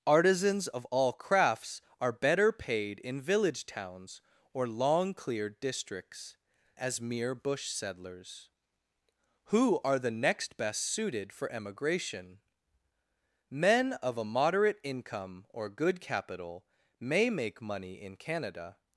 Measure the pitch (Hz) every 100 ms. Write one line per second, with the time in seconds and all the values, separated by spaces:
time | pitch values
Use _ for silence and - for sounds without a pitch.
0 | - 156 180 185 202 202 180 123 120 127
1 | 131 - - 196 151 113 - - _ _
2 | 123 110 135 180 214 220 - 110 104 101
3 | 123 135 135 208 190 131 - - 95 92
4 | 92 - _ _ _ 131 123 110 135 160
5 | 190 190 - 113 104 104 135 - - 92
6 | - - - - _ _ _ - 127 123
7 | 117 120 120 123 139 139 - - 104 90
8 | 90 90 90 - - _ _ _ _ _
9 | _ _ _ _ - 214 254 170 135 135
10 | 123 113 143 208 - - 110 - - -
11 | 214 117 98 - 135 117 104 98 147 175
12 | - 98 90 95 _ _ _ _ _ _
13 | _ _ _ _ _ 131 180 233 262 -
14 | 127 117 107 120 151 190 208 208 139 127
15 | - 107 95 92 101 120 107 104 165 180
16 | - 113 - 90 85 87 _ _ _ _
17 | 123 165 247 190 110 - 107 101 92 92
18 | 98 95 - 165 110 85 85 98 _